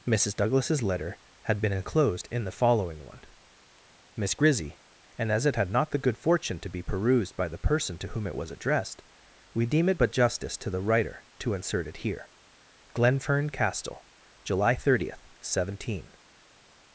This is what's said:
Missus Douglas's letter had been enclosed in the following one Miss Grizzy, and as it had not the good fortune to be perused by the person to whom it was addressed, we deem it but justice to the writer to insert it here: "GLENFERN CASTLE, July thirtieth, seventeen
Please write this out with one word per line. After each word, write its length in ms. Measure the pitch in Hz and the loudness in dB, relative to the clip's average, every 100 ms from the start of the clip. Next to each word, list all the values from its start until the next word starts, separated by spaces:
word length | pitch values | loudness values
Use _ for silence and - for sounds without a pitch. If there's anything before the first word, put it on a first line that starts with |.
Missus 280 | - 107 104 | 0 0 0
Douglas's 480 | 98 104 131 - 151 | 0 2 2 2 -2
letter 380 | 107 90 80 - - - | 0 -2 -4 -10 -18 -10
had 180 | - 104 | -2 0
been 120 | 107 | 0
enclosed 540 | 95 - 156 131 90 - | -2 0 2 2 0 -6
in 120 | 120 | -6
the 80 | 98 | -6
following 540 | - 120 117 90 78 | 2 4 4 0 -6
one 160 | 67 - - - - - _ - - - _ | -14 -18 -20 -20 -20 -20 _ -20 -20 -20 _
Miss 180 | - 101 | -4 -2
Grizzy, 460 | - 156 123 73 - - - - | 2 4 2 -4 -12 -20 -20 -20
and 160 | - 113 | -4 0
as 140 | 107 | 2
it 100 | 143 | 2
had 140 | 120 92 | 2 0
not 220 | 117 151 | 0 0
the 80 | 135 | 0
good 180 | 127 - | 0 0
fortune 420 | 160 170 - 87 | 2 2 0 -8
to 100 | 87 | -6
be 100 | 90 | -6
perused 540 | - 95 110 127 92 | -4 0 4 4 2
by 120 | - 87 | -4 -4
the 120 | 80 | 0
person 400 | - 151 - 85 | 0 2 -2 -6
to 80 | - | -6
whom 160 | 117 | -4
it 100 | 104 | -4
was 140 | - 80 | -4 -6
addressed, 540 | - - 143 95 - - - - - - | -6 -2 -2 -2 -12 -20 -20 -20 -20 -6
we 140 | 113 117 | -2 2
deem 200 | 151 175 | 4 2
it 120 | 180 | 4
but 160 | 117 | 2
justice 420 | - 120 - - - | 4 2 2 -8 -6
to 140 | 104 | -4
the 120 | 92 | -2
writer 440 | 101 113 87 - - _ | 2 2 0 -6 -20 _
to 140 | 120 | -4
insert 320 | 95 - 98 78 | -4 -2 -4 -4
it 120 | - | -6
here: 320 | 113 87 - - _ _ _ - - | -6 -6 -10 -20 _ _ _ -20 -10
"GLENFERN 560 | - 120 135 - 143 147 | 2 4 2 0 -2 -2
CASTLE, 560 | - 104 - - - - _ - - - | 0 -2 -2 -10 -12 -18 _ -20 -16 -2
July 280 | 95 107 | 2 2
thirtieth, 540 | 123 139 120 87 - - - | 2 2 2 0 -8 -20 -16
seventeen 760 | - 98 90 101 - 98 - - _ _ _ - _ - - | -4 -2 -2 -4 -6 -6 -8 -20 _ _ _ -20 _ -20 -20